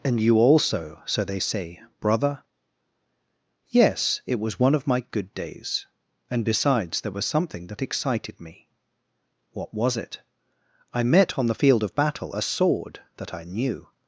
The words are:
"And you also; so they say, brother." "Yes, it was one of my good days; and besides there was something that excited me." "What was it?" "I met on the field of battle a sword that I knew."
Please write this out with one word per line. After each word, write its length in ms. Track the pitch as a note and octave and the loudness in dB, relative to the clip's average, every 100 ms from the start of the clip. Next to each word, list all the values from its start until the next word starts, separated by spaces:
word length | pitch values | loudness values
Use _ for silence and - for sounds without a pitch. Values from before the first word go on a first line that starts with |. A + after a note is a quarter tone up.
"And 160 | C#3 A#2+ | 0 2
you 180 | A2 A2+ | 4 6
also; 640 | A#2+ D#3 - F#2+ D#2 - | 6 6 4 -4 -6 -14
so 180 | - - | -6 -4
they 160 | F#2+ F#2+ | -2 -4
say, 420 | - G#2+ E2+ E2+ - _ | -4 -4 -6 -12 -20 _
brother." 440 | G#2+ A2+ C#3+ C#3 _ _ _ _ _ _ _ _ _ _ _ _ _ | 0 2 0 -4 _ _ _ _ _ _ _ _ _ _ _ _ _
"Yes, 540 | A#3+ F3+ F#2 - - | 4 4 2 -4 -4
it 140 | - A#2+ | -4 -2
was 200 | G#2+ G2 | -2 2
one 140 | B2+ | 2
of 140 | D3 C#3 | 4 2
my 140 | B2+ - | -2 0
good 220 | A2 F#2+ | -4 -4
days; 500 | - E2 D#2 - - - _ _ _ _ | -8 -8 -10 -8 -8 -10 _ _ _ _
and 140 | B2 | -2
besides 580 | A2 G#2+ C#3+ B2 F2 - | 0 0 2 0 -2 -6
there 100 | G#2+ | -6
was 140 | F#2+ | -6
something 420 | - D3+ F3+ F2+ F2 | -2 -2 -4 -8 -12
that 140 | G#2 | -8
excited 580 | C3+ - C#3 A#2+ - - | -6 -4 -2 -4 -6 -14
me." 280 | E2 - _ _ _ _ _ _ _ _ _ | -18 -18 _ _ _ _ _ _ _ _ _
"What 220 | G#2 F2 | -10 -8
was 240 | G#2+ B2 A#2+ | -2 0 -2
it?" 240 | - - _ _ _ _ _ _ _ | -8 -14 _ _ _ _ _ _ _
"I 120 | A#2+ | -2
met 340 | A#2+ E3 F#3+ - | 4 4 4 0
on 80 | |
the 100 | A#2+ | -2
field 300 | A2+ C#3 A#2 | 4 4 4
of 120 | G#2 | 2
battle 380 | - D3+ - D#2+ | 0 -2 -2 -8
a 80 | G#2 | -6
sword 600 | - - F3+ A2 - - _ - | -6 0 0 0 -4 -14 _ -12
that 160 | F#2+ | -10
I 100 | E2+ | -10
knew." 460 | E2+ G2 C3 D#2+ - _ | -8 -4 -4 -4 -10 _